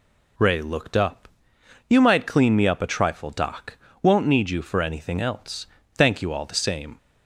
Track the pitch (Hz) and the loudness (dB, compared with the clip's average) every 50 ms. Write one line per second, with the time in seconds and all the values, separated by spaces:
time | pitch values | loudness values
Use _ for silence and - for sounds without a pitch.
0 | _ _ _ _ _ _ _ _ 107 98 90 80 78 78 80 78 - - - 107 | _ _ _ _ _ _ _ _ 2 2 2 0 -4 -6 -8 -8 -8 -2 0 0
1 | 101 87 - _ _ - _ _ _ _ _ _ _ _ - _ _ _ 233 262 | 0 0 -4 _ _ -20 _ _ _ _ _ _ _ _ -20 _ _ _ 4 4
2 | 254 240 202 156 - - - 147 131 120 110 107 101 95 90 - - - - - | 6 6 4 2 0 0 2 2 4 4 4 4 4 2 2 -2 -4 -8 -2 -2
3 | 98 82 80 - - 76 71 - 76 71 - - _ - - _ _ - _ _ | -2 -2 -2 -6 -14 -12 -4 -4 -6 -6 -6 -14 _ -20 -20 _ _ -20 _ _
4 | - 180 196 208 - 151 139 123 107 90 90 85 78 - - 92 82 82 80 76 | 2 2 2 4 2 2 2 2 0 -2 -4 -6 -6 -4 -4 -4 -4 -4 -6 -8
5 | - - 87 90 113 123 110 - _ - - - - _ _ _ _ _ _ - | -8 -6 -6 -4 -4 -6 -6 -8 _ -16 -16 -16 -16 _ _ _ _ _ _ 2
6 | 151 127 104 - 98 85 76 71 76 - - - - 104 87 76 73 76 - _ | 2 2 2 -2 -6 -6 -6 -8 -8 -8 -8 -6 -4 -4 -6 -6 -10 -14 -18 _
7 | _ _ _ _ _ | _ _ _ _ _